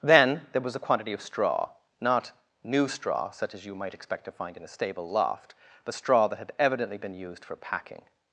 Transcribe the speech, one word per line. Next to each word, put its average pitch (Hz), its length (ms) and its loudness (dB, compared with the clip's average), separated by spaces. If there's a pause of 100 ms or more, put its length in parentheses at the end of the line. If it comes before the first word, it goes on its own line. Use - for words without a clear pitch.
Then 143 400 8 (100)
there 131 100 0
was 120 140 -6
a 131 40 -4
quantity 110 340 0
of 101 80 -8
straw, 80 480 0 (300)
not 123 320 0 (320)
new 135 240 0
straw 78 440 -4
such - 220 -8
as 95 120 -16
you 98 100 -10
might 95 180 -8
expect - 320 -8
to 95 60 -10
find 87 260 -10
in 85 60 -16
a 80 40 -16
stable 92 420 -6
loft, 90 440 0 (320)
but 117 100 -8
straw 117 360 4
that 101 100 -6
had 107 200 -12
evidently 123 380 0
been 101 180 -10
used 90 300 -12
for - 120 -10
packing. - 460 -8 (300)